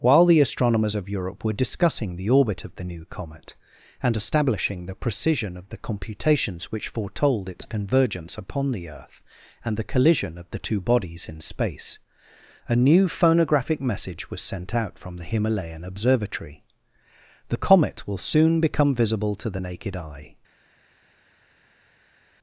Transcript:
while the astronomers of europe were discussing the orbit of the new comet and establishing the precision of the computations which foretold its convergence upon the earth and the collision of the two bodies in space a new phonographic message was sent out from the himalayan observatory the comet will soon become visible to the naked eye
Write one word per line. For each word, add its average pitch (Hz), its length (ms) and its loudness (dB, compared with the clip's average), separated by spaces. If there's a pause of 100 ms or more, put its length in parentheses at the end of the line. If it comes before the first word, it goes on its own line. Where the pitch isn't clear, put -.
while 143 240 6
the 170 160 6
astronomers 113 540 2
of 95 120 -4
europe 92 380 -6
were 110 80 0
discussing 107 600 2
the 92 160 -2
orbit 127 340 2
of 87 100 -14
the - 80 -10
new 87 220 -10
comet - 480 -12 (480)
and 123 160 0
establishing 107 720 0
the 92 80 -10
precision 113 600 0
of 92 140 -16
the - 80 -10
computations 107 960 -2
which 110 160 -6
foretold 110 600 -2
its - 200 -10
convergence 104 680 -2
upon 139 360 -4
the 87 180 -6
earth 69 320 -16 (420)
and 110 140 -2
the 110 60 -4
collision 127 560 2
of 87 100 -14
the - 80 -8
two 104 240 -2
bodies 90 480 0
in 80 100 -12
space - 600 0 (680)
a 120 80 2
new 151 320 4
phonographic 160 720 2
message 98 520 -2
was - 100 0
sent - 320 0
out 113 240 -2
from 90 200 -10
the 85 60 -10
himalayan 98 600 -4
observatory 98 800 -2 (840)
the - 120 -4
comet 170 460 2
will 101 100 -4
soon 160 420 4
become 147 360 2
visible 104 400 0
to 107 160 -6
the 104 100 -6
naked 92 380 -8
eye 73 400 -14 (2000)